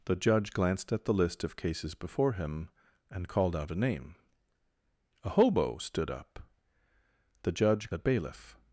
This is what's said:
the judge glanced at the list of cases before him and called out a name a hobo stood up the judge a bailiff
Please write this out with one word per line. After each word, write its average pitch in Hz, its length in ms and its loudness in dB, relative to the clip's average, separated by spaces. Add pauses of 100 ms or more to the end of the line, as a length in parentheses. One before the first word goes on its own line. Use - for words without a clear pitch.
the 92 100 2
judge 107 380 2
glanced 92 380 0
at 110 140 -2
the 120 80 2
list 90 300 2
of 80 120 -6
cases 78 400 -4
before 135 380 -2
him 80 360 -6 (400)
and 90 180 -6
called 92 280 2
out 76 160 -4
a 80 40 -6
name 98 400 -4 (1080)
a - 60 -4
hobo 104 480 4
stood - 340 -4
up - 300 -10 (1000)
the 90 100 -2
judge 107 420 2
a 87 60 -6
bailiff 107 600 -4 (140)